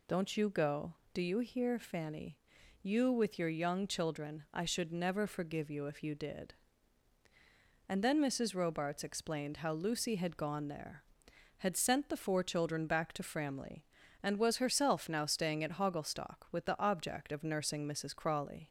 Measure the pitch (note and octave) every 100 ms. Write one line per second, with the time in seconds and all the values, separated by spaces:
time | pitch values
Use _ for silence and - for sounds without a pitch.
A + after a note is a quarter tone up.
0 | - F3 G3 - G#3 G3 D3+ D3 E3 -
1 | _ - F3 G3+ A#3 B3+ B3 A#3+ - F3
2 | D#3 D3+ D#3+ D3 _ - - - F#3+ A3
3 | B3+ A#3+ G#3 - E3 D#3+ F3 F3+ G3+ -
4 | E3 D#3 D3+ D3+ D3 - E3 - E3 E3+
5 | F3+ G3 G#3 - E3 D#3+ D3+ D3 C#3+ D3
6 | D#3 D3 D3 D2+ - - _ _ _ _
7 | _ _ _ - - - _ _ - F#3+
8 | A#3 D4+ C#4 - A3+ F3+ E3+ D#3 C#3+ C#3+
9 | - - - D3+ C#3+ C#3+ D#3+ D#3 G3 A#3
10 | B3 G#3 F3+ - D3 D3 D3 C#3+ - E3
11 | _ _ - - - _ F#3+ E3+ - C4
12 | - D4+ - F#3 F3+ F3 E3 D#3+ D#3 D#3+
13 | E3 - - D#3+ C#3+ C3+ - - - -
14 | - - G3+ G3+ A3+ A3 B3+ - C#4+ F3
15 | - D#3 D3+ - D#3+ D#3 D#3 E3 G3 E3+
16 | D3+ - - - - F3 - - G3+ F3+
17 | - - - D3 D#3+ D#3 D3 D3+ D3 D3
18 | D3 - E3 D3+ C#3+ - D#3+